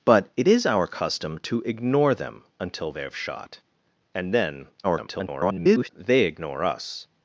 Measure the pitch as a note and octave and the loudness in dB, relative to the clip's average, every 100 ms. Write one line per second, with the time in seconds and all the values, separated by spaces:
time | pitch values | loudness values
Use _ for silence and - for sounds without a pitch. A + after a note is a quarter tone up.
0 | - A2 F#2+ - D3 A#3+ A#3 G#2 E2+ - | 8 6 6 0 4 4 4 0 0 -2
1 | D#2+ - F2 D#2+ - A#2 A#2 A2+ B2 C#3 | -4 -4 -6 -8 -4 -2 -2 -4 0 2
2 | D3 B2+ B2+ G#1+ _ _ F#2 - D#2+ D2+ | 2 2 -4 -10 _ _ -8 -6 -8 -6
3 | C#2 - - C2 - - _ _ _ _ | -10 -8 -8 -10 -14 -20 _ _ _ _
4 | _ F#2 F#2 A#2 E2+ C#2+ C2 _ G2 E2 | _ -8 0 0 0 -6 -18 _ -2 -2
5 | - - F#2 C#2 F2 G2 A#2+ A3 - - | -2 -8 -8 -4 -2 2 4 4 0 -6
6 | F2+ C3 F#2 D2+ D#2+ C2+ F2 A#1+ - - | 2 2 2 -2 -8 -2 -2 -2 -10 -14
7 | - _ | -18 _